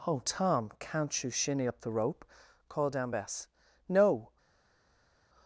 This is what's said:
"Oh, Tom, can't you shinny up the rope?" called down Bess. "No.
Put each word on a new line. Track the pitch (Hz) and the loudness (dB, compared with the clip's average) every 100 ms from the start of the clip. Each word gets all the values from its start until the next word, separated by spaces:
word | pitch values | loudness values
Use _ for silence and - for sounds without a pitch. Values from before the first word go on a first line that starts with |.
| - | -2
"Oh, | 143 | -2
Tom, | - - 190 139 107 - | -2 0 2 2 0 -10
can't | - 160 147 - | -6 -2 0 -2
you | 127 | -2
shinny | - - 139 123 | -2 0 0 0
up | - | -2
the | 117 | -2
rope?" | 110 113 175 - - - _ _ | 0 0 -2 -16 -20 -20 _ _
called | - 143 | -2 0
down | 135 123 | 0 -2
Bess. | 113 98 - - _ _ _ - | -4 -4 -10 -12 _ _ _ 0
"No. | 185 202 123 113 _ _ _ _ _ _ _ _ _ _ - | 4 6 4 -4 _ _ _ _ _ _ _ _ _ _ -20